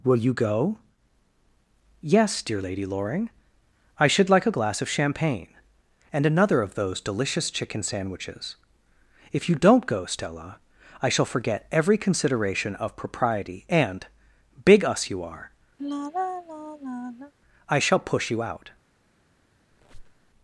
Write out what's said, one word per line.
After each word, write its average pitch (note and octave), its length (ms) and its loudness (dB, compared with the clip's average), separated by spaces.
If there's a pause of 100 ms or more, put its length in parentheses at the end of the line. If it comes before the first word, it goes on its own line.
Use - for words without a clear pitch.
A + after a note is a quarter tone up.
Will B2+ 120 6
you B2 180 2
go? A#2+ 460 0 (1200)
Yes, G3+ 400 2
dear G#2+ 180 -4
Lady F#2+ 280 -6
Loring, G2+ 420 -4 (720)
I D3 100 4
should F#3 220 2
like F#3+ 160 6
a A3+ 60 2
glass G#2+ 280 -2
of C3+ 80 -4
champagne, C#3+ 600 -2 (640)
and D3 120 0
another D#3+ 360 4
of G2 140 -4
those F#2+ 260 -2
delicious B2+ 500 -4
chicken - 320 -6
sandwiches. - 720 -8 (760)
If - 160 -2
you E3 80 4
don't A3+ 300 6
go, F#2+ 180 -2
Stella, E2+ 540 -10 (440)
I B2+ 60 0
shall C3+ 160 2
forget A2+ 480 -4
every D#3+ 240 4
consideration A2+ 800 0
of A2 180 -6
propriety, G2+ 760 -4
and, A2+ 380 0 (580)
big G3 200 8
us A#2 260 -4
you F#2+ 100 -4
are, E2 300 -12 (2250)
I D3 120 2
shall - 200 2
push - 320 -4
you A2+ 100 -2
out." F#2+ 300 -10 (1700)